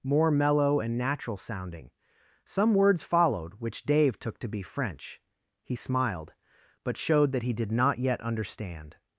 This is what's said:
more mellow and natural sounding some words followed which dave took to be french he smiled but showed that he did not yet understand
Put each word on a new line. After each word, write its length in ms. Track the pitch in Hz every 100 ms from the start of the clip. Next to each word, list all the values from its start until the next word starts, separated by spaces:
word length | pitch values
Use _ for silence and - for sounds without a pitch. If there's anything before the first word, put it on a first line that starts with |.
more 280 | 131 147 160
mellow 480 | 147 147 147 143 143
and 180 | 117 120
natural 400 | 123 143 - 101
sounding 540 | - 98 92 85 62 _ _ _ _ _
some 300 | - - 220
words 300 | 196 196 180
followed 520 | - 170 165 98 82 101
which 260 | 117 -
dave 320 | - 147 147 -
took 220 | 117 -
to 100 | 110
be 140 | 104
french 580 | 92 - 117 71 - - _ _ _ _
he 140 | _
smiled 580 | 123 - 127 123 87 80 _ _ _ _ _
but 120 | - 113
showed 360 | - 151 147
that 100 | 131
he 100 | 117
did 180 | 110 107
not 280 | 117 131 123
yet 220 | 127 120
understand 760 | 117 110 104 - 98 82 76 - _